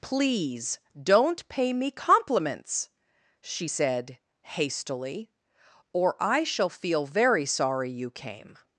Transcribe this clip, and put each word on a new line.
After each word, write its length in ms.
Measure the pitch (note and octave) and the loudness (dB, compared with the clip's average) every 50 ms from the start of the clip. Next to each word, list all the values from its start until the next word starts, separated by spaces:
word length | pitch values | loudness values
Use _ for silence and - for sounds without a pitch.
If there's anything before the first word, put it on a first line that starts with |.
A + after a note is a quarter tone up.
'Please 760 | - - C4 C4+ C#4+ C4+ B3+ G#3+ D#3+ C3+ B2 A#2+ A#2+ - - - _ _ _ D3 | -6 -2 0 2 2 2 2 0 0 -2 -4 -6 -6 -8 -8 -8 _ _ _ -8
don't 460 | C3+ F3+ F#3+ A3 B3+ D#4+ F4 - - | 4 6 6 6 6 4 0 -4 -10
pay 260 | _ - C#4 B3+ B3+ B3+ | _ -4 -2 -2 0 0
me 180 | B3 B3+ C#4 | -2 -4 -4
compliments,' 960 | _ - - - F#4+ A4 - - C4 G3 D#3 D3 A#2+ - - - - - - _ _ _ _ _ _ _ _ _ _ _ | _ -6 4 4 4 4 4 0 0 0 0 0 -4 -6 -8 -8 -6 -6 -6 _ _ _ _ _ _ _ _ _ _ _
she 280 | _ - - - F3 | _ -10 -8 -6 -6
said, 520 | D3+ - - D3+ C3 B2+ B2 B2 C3+ C3 _ _ _ _ _ | -6 -2 0 0 0 0 -2 -4 -8 -16 _ _ _ _ _
hastily, 880 | _ - - - D3+ C#3 - - - - C3+ B2 C3 C3+ D3 G3+ A3+ _ _ _ _ _ _ _ _ _ _ _ _ _ | _ -12 -4 -2 -2 -2 -2 -8 -6 -6 -6 -6 -6 -8 -8 -10 -12 _ _ _ _ _ _ _ _ _ _ _ _ _
'or 240 | - F3+ F3+ F3 - - | -2 2 2 2 2 0
I 240 | - G3 B3 D4+ D#4+ | 0 0 2 0 0
shall 260 | D#4 - - G3+ F3 | -2 0 0 0 0
feel 360 | - - - F3+ E3 D3+ D3 | 0 -4 -2 0 0 0 0
very 400 | C#3 D3 G#3 A#3+ C4 A3+ E3+ C#3+ | 0 2 2 4 4 4 4 2
sorry 440 | C#3 - - C#3+ C3 C3+ C3 C3 B2+ | -2 0 0 0 0 2 0 -2 -4
you 200 | B2+ B2 B2+ A#2+ | -4 -6 -8 -8
came. 480 | _ - - A#2+ G2+ G#2+ - - - - _ _ _ | _ -12 -12 -12 -14 -14 -18 -20 -20 -20 _ _ _